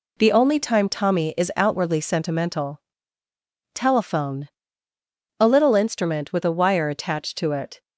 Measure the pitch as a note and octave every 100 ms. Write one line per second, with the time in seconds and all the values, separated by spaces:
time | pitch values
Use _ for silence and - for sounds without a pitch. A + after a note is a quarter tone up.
0 | _ _ A3 A3 C4+ D4+ - A3 G3+ -
1 | G3 F#3 D#3 - F3+ - G#3 G3 E3+ D#3+
2 | - E3 E3 E3 E3+ D#3+ C#3+ D3 _ _
3 | _ _ _ _ _ _ _ - C4 B3+
4 | - E3 C#3 C3+ C#3+ _ _ _ _ _
5 | _ _ _ _ A3+ C4+ D4+ G#3 A3 -
6 | F3 D3+ D3 F3+ E3+ E3 F#3 F#3+ D3+ C#3+
7 | - D3+ - - D#3+ C#3+ - - _